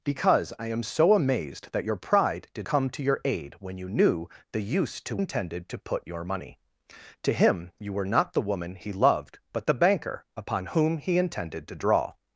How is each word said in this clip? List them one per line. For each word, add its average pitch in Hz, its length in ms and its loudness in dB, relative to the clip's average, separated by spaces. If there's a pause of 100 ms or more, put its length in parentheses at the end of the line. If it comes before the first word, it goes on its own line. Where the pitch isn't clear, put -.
"Because 143 540 2
I 113 80 -6
am 113 160 -2
so 170 320 4
amazed 131 600 0
that 95 120 -2
your 107 100 0
pride 101 600 0
did 101 120 -8
come 135 280 0
to 143 120 -8
your 135 220 0
aid 85 340 -4
when 92 180 -8
you 92 140 -8
knew 104 380 2 (240)
the 110 80 -2
use 131 400 -2
to - 160 -6
intended 90 500 -4
to - 120 -10
put - 280 -4
your 85 160 -8
money. 87 360 -8 (680)
To 131 80 4
him 101 440 2
you 101 160 -6
were 98 140 -2
not 120 280 2
the 120 120 2
woman 92 300 -2
he 104 160 -8
loved 95 480 2 (100)
but - 160 -4
the 147 80 2
banker 175 500 0 (120)
upon 101 300 -4
whom 160 320 2
he 175 200 0
intended 85 480 -4
to 98 80 -10
draw." 85 380 2 (240)